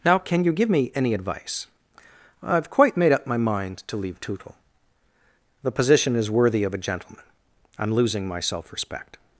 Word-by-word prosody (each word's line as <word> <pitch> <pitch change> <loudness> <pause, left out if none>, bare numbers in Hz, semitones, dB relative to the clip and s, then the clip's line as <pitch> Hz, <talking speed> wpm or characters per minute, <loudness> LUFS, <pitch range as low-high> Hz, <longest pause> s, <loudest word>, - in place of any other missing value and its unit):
Now, 175 +2 +6
can 180 -2 0
you 170 - +4
give 220 +8 +1
me 145 -10 +2
any 130 -4 +1
advice? 95 -3 -5 0.8
I've 165 -2 0
quite 280 -7 +5
made 175 -4 +5
up 140 - +1
my 120 -2 -2
mind 100 -5 -2
to - - -6
leave 95 -4 -7
Tootle. 100 -3 -10 1.1
The - - -1
position 135 -1 +4
is 110 -2 -1
worthy 115 -1 +3
of 100 - -3
a 100 - -4
gentleman; 95 - -7 0.5
I'm 110 +1 -2
losing 110 -4 +1
my 90 -2 -6
self 85 -1 -4
respect. - - -8
115 Hz, 180 wpm, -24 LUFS, 100-155 Hz, 1.1 s, Now